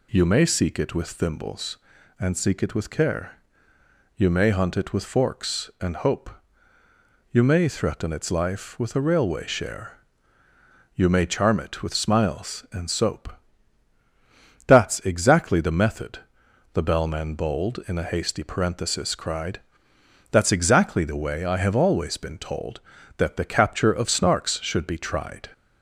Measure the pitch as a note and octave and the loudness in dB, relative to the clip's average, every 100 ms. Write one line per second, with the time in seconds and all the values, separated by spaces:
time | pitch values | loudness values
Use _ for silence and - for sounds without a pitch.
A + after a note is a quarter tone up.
0 | _ F#2 E2+ A2+ E3 - E2+ - D2+ E2+ | _ 2 4 4 2 2 0 0 -4 -4
1 | E2 - F2 D2 G#1 G1+ - - _ _ | -6 -4 -4 -2 -10 -10 -12 -12 _ _
2 | _ _ F#2 F#2 G2 F#2 G#2+ G#2+ - - | _ _ -4 0 0 0 -2 -4 -6 -2
3 | D#3 - - - _ _ _ _ _ _ | -2 -2 -10 -20 _ _ _ _ _ _
4 | _ - F#2 F2 G#2+ G2 F2+ G2 - G2+ | _ 0 2 4 2 2 0 -2 -2 -6
5 | - B2+ B2+ - - - - _ F2+ E2+ | -2 0 0 -4 -8 -8 -10 _ -6 -2
6 | C#3 A#2+ - - _ _ _ _ _ _ | -2 -2 -8 -20 _ _ _ _ _ _
7 | _ _ _ B2 B2+ E3 E3 - E2+ - | _ _ _ 2 4 4 2 0 -4 -2
8 | E2 D2+ - E2+ F2 G2 - - A#2 C#3+ | -6 -6 -2 -2 -2 -4 -12 -8 -4 -2
9 | D3 E3+ G#2+ C2+ - - B1+ G#1 - - | 0 2 0 -2 -6 -8 -8 -10 -14 -18
10 | _ _ _ _ _ _ _ _ _ - | _ _ _ _ _ _ _ _ _ 2
11 | F2+ F2+ F2 - G#2 G2 C#2 - F2 - | 4 4 2 2 2 2 -4 -10 -6 -4
12 | - A2 G2+ - - - - F#2+ E2+ - | 2 2 2 -2 -12 -14 -12 -10 -6 -2
13 | A2 - - - _ _ _ _ _ _ | -2 -2 -14 -18 _ _ _ _ _ _
14 | _ _ _ _ - _ - C3 G2 - | _ _ _ _ -20 _ 8 8 8 -2
15 | G2 F2 F#2+ D#3+ - F2 D#2+ D#2+ G#2+ - | -4 2 6 4 4 2 2 2 2 0
16 | B1 - _ _ _ _ _ - E2 E2 | -14 -14 _ _ _ _ _ -2 0 0
17 | D#2+ D#2 D#2 D#2 D#2+ C#2+ G2 B2 - F2 | 0 -2 -6 -4 -4 -2 -4 -6 -6 -6
18 | E2+ F2 E2 - - - F2+ F2 F2+ - | -4 -4 -6 -10 -8 -2 -2 -2 -6 -6
19 | - - - D#2+ E2 F#2+ _ _ _ _ | -6 -6 -6 -6 -6 -10 _ _ _ _
20 | _ _ _ A2+ - F#2+ E2+ C3+ G3+ G#2 | _ _ _ 2 4 0 4 4 4 -2
21 | D#2 D2 D2+ D2+ F2+ F#2 G2 A2 F#3 A#2+ | -2 -4 -4 -4 -2 0 0 2 2 0
22 | D#2 - D#2 D#2 - - A#1 - - - | -4 -8 -10 -12 -8 -8 -8 -14 -20 -20
23 | - - E2 - - - G#2+ - A2+ G#2 | -20 -2 -2 -2 -2 2 2 4 2 2
24 | A#2 - F3+ C3+ - - - F#2 D#2+ E2 | -2 2 2 2 0 -6 -2 -4 -4 -8
25 | - D#2 - - - - _ _ | -4 -6 -6 -14 -20 -20 _ _